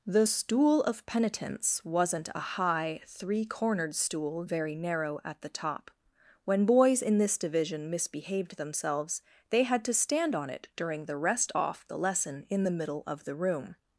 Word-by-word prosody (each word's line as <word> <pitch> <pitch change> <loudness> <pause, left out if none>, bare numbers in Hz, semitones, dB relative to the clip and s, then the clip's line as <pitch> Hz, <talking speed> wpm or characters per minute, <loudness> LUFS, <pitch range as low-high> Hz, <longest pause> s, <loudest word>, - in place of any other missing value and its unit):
The 215 +2 +5
stool 265 +6 +4
of 230 0 -2
penitence 225 -2 0
wasn't 170 -1 0
a - - -7
high, 160 -4 -1
three 210 +3 -3
cornered 195 -10 -1
stool, 160 +1 -1
very 155 -3 -3
narrow 160 -3 -2
at 155 0 -9
the - - -10
top. - - -6 0.5
When 195 +1 +3
boys 255 +3 +7
in 210 -1 +3
this 205 -1 +4
division 160 -2 -2
misbehaved 170 +2 -3
themselves 150 +1 -3 0.3
they 240 +3 +5
had 245 -3 +1
to 240 - 0
stand 300 +6 +3
on 145 - -5
it - - -11
during 155 -2 -4
the 145 -1 -6
rest 180 +11 +2
off - - -2
the - - -9
lesson 185 -7 -1
in 195 -1 +1
the 185 - +2
middle 155 -3 -4
of 150 0 -7
the - - -7
room. 175 -3 -3
175 Hz, 170 wpm, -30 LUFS, 155-215 Hz, 0.5 s, boys